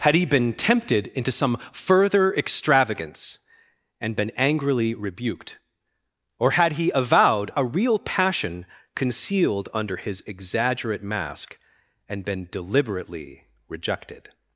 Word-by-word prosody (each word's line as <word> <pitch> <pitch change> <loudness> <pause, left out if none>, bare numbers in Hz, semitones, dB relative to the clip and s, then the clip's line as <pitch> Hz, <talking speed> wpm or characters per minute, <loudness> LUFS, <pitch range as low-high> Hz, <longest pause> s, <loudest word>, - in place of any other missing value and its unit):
Had 150 0 +5
he 180 +2 +4
been 120 -7 +2
tempted 230 - +2
into 130 0 -3
some 125 -1 +2
further 190 0 +4
extravagance 115 - +1 0.6
and 110 0 -4
been 105 +2 -2
angrily 135 -4 +1
rebuked, 105 +3 -7 0.8
or - - +3
had 170 -2 +4
he 165 +2 0
avowed 120 -5 +4
a 140 - +2
real 210 - +1
passion 185 - -1 0.3
concealed 125 - 0
under 105 -4 -3
his 100 0 -5
exaggerate 110 +3 -2
mask 100 -7 -4 0.5
and 100 -2 -7
been 95 -3 -5
deliberately 90 - -4 0.2
rejected? - - -7
120 Hz, 115 wpm, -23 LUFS, 100-150 Hz, 0.8 s, Had